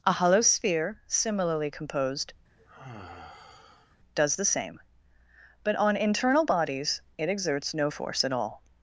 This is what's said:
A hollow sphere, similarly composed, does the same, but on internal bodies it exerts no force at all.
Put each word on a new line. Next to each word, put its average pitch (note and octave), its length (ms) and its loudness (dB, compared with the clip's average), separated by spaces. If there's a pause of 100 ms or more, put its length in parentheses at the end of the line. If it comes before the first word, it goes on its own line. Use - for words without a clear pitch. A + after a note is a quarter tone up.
A F#3 100 4
hollow F3+ 280 6
sphere, F#3 640 2
similarly E3+ 640 0
composed, C#3 640 -4 (1800)
does D3 220 2
the G3 80 -4
same, G2 340 -2 (880)
but G#3 120 0
on G#3 200 2
internal B3+ 480 2
bodies D3+ 580 0 (160)
it D#3 140 -4
exerts E3+ 460 -2
no D3 180 0
force - 340 -6
at C3 100 0
all. A#2 280 -4 (220)